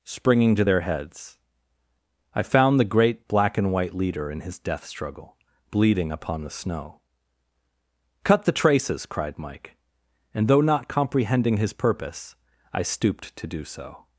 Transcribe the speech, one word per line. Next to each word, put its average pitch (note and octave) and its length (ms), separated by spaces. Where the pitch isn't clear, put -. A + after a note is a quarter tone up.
"Springing A#2 520
to G2+ 100
their F#2+ 180
heads, D#2 560
I G#2+ 80
found C3+ 380
the A#2 60
great A2+ 420
black G2+ 300
and G2 140
white F#2 220
leader E2+ 380
in D#2 100
his F2 160
death - 280
struggle, - 500
bleeding G#2 380
upon D#2 340
the D2 60
snow. D#2+ 520
"'Cut G3+ 220
the E3 60
traces!' C#3+ 540
cried D2+ 320
Mike. C#2+ 380
"And A2 140
though C#3 140
not D#3 260
comprehending A#2+ 680
his G#2 160
purpose, - 600
I F2+ 100
stooped - 540
to - 120
do D#2+ 160
so. C#2+ 420